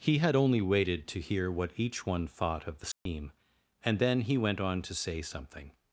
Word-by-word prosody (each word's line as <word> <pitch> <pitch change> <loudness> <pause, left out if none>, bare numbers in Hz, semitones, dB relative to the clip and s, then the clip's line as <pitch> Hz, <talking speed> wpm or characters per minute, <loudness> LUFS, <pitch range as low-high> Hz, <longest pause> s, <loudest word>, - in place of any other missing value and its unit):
He 155 -1 +4
had 155 -1 +4
only 130 -4 +5
waited 95 -5 +2
to 95 - -5
hear 90 +2 -1
what 90 0 -3
each 115 -1 -2
one 85 -3 -1
thought 80 +2 -3
of 80 -3 -9
the - - -11
scheme, 75 -5 -7 0.5
and 110 -3 +3
then 125 +2 +4
he 130 +3 +1
went 105 -4 +1
on 95 -1 0
to - - -8
say 80 -3 -3
something. - - -11
95 Hz, 215 wpm, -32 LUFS, 85-120 Hz, 0.5 s, only